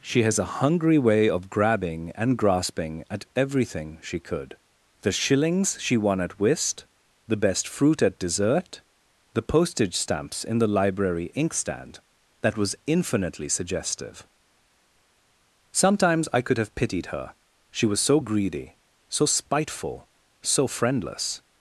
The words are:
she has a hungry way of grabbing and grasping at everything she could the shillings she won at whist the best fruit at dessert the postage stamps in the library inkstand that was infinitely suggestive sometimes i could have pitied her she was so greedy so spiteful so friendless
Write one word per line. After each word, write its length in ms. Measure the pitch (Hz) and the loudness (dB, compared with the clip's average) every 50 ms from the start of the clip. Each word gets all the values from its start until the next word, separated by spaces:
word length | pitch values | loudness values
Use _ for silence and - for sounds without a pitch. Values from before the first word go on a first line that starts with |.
| - | -10
she 200 | - - 127 110 | 0 2 2 2
has 160 | 110 104 - | 4 2 0
a 220 | 92 90 - - | -2 -2 -2 0
hungry 360 | 131 143 170 180 156 165 160 | 2 2 2 2 4 4 4
way 320 | 151 127 113 107 107 107 110 | 6 6 4 4 6 4 4
of 200 | 82 92 92 98 | 2 0 -4 -4
grabbing 600 | - 104 104 110 113 101 92 85 80 82 82 85 - | 0 2 2 2 2 0 -2 -4 -4 -6 -8 -10 -6
and 200 | - 110 131 127 | -2 0 0 0
grasping 680 | 113 107 101 92 90 87 - _ - 82 78 78 80 - _ | 2 4 2 2 2 0 -2 _ -4 -6 -6 -8 -10 -8 _
at 160 | 104 101 - _ _ | -10 -10 -10 _ _
everything 640 | 127 135 139 139 135 117 - - 82 78 78 80 80 | -2 -2 0 0 0 -2 0 -4 -8 -8 -8 -12 -14
she 180 | - - - 82 | -10 -8 -8 -8
could 380 | - - 87 73 67 65 - _ _ _ _ _ _ _ _ _ | -6 -6 -6 -6 -6 -10 -16 _ _ _ _ _ _ _ _ _
the 100 | - 104 | -2 -2
shillings 640 | 90 - - - 139 135 151 165 170 190 196 - - - | 0 0 2 2 2 4 4 2 2 2 0 0 -2 -4
she 160 | - - 127 | -2 0 2
won 240 | 117 104 101 95 92 | 2 4 2 2 2
at 200 | 90 85 - - | 0 -4 -2 0
whist 460 | 98 117 156 - - - - - - _ _ _ _ _ _ _ _ | 2 2 2 2 -2 -4 -4 -6 -14 _ _ _ _ _ _ _ _
the 100 | - 110 | -4 -2
best 300 | 104 107 98 90 - - | 2 2 2 2 0 -4
fruit 340 | - - - 143 147 160 - | -6 -2 2 2 2 4 4
at 160 | 120 95 - | 2 0 0
dessert 640 | _ 95 87 85 98 101 107 135 175 - _ - - _ _ _ _ _ _ _ _ _ _ _ | _ -6 -4 -2 0 0 2 2 0 -2 _ -20 -20 _ _ _ _ _ _ _ _ _ _ _
the 80 | 117 - | -6 -4
postage 520 | - - 156 175 170 - - 117 92 - | 2 2 2 2 2 2 0 0 0 0
stamps 480 | - - - 95 78 71 - - - - | -4 -2 -2 -4 -4 -4 -8 -10 -10 -6
in 140 | - 113 | -2 0
the 100 | 117 113 | 2 2
library 640 | 107 104 95 98 101 95 98 101 92 87 85 85 80 - | 2 2 2 2 2 0 0 0 0 0 -2 -4 -6 -4
inkstand 640 | 123 156 160 - - - - 69 62 65 73 - - _ _ _ _ _ _ _ _ | -2 -2 -2 -2 -4 -4 -4 -8 -8 -12 -16 -20 -20 _ _ _ _ _ _ _ _
that 160 | - 110 101 | -2 0 0
was 180 | 107 101 95 - _ _ | 0 -2 -2 -2 _ _
infinitely 600 | - 156 180 170 - - 107 92 82 - - 76 | 0 0 0 0 0 -2 -2 -2 -4 -6 -8 -6
suggestive 800 | 71 - - 92 87 92 82 - - - - 67 53 50 - - _ _ _ _ _ _ _ _ _ _ _ _ _ _ _ _ _ _ _ _ _ _ _ _ _ _ _ _ _ | -4 -4 -4 -2 -4 -4 -4 -4 -6 -8 -8 -10 -14 -14 -18 -20 _ _ _ _ _ _ _ _ _ _ _ _ _ _ _ _ _ _ _ _ _ _ _ _ _ _ _ _ _
sometimes 560 | - - - 190 202 202 190 170 165 160 156 - - | 0 4 4 4 4 4 4 2 4 2 0 0 0
i 80 | 123 | 0
could 160 | 123 - 127 | 2 2 0
have 180 | 110 110 - _ | 0 0 -4 _
pitied 320 | - 127 - - 87 80 | -4 -2 -2 -2 -4 -4
her 260 | - - 71 65 - - _ _ _ _ _ _ _ | -6 -8 -8 -8 -10 -16 _ _ _ _ _ _ _
she 160 | - - - | -4 0 0
was 140 | 107 101 - | 0 2 0
so 220 | - - 139 156 | 2 4 2 2
greedy 580 | 139 107 107 104 98 92 78 71 65 - _ _ _ _ _ _ _ _ | 2 0 0 0 0 -2 -4 -6 -10 -12 _ _ _ _ _ _ _ _
so 160 | - - 151 | -2 0 0
spiteful 840 | - - - - _ - 151 156 - - - - 73 62 64 - _ _ _ _ _ _ _ - | 0 0 -2 -2 _ -2 -2 -2 -4 -8 -8 -8 -8 -8 -8 -14 _ _ _ _ _ _ _ -4
so 240 | - - - 139 | -2 0 2 0
friendless 720 | 117 - - 120 120 139 127 82 65 - - - - - - _ _ _ _ | 0 0 0 0 0 2 0 -4 -4 -6 -6 -6 -6 -6 -10 _ _ _ _